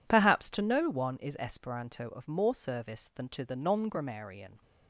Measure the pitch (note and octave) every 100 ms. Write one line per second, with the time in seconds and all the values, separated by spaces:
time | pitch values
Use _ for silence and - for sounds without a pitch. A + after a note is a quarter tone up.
0 | - A3+ G#3 E3 - - G#3 C4 E4 C#3
1 | B2+ C3 C#3+ C#3 A#2+ - - A#2+ A#2+ -
2 | A#2 - C3+ D#3+ G#3+ B3+ - A#2+ A2+ A2+
3 | - - B2+ - B2 B2+ D#3+ G#3 A3 F3
4 | C#3+ G#2+ G#2 G2 F#2+ G#2 _ _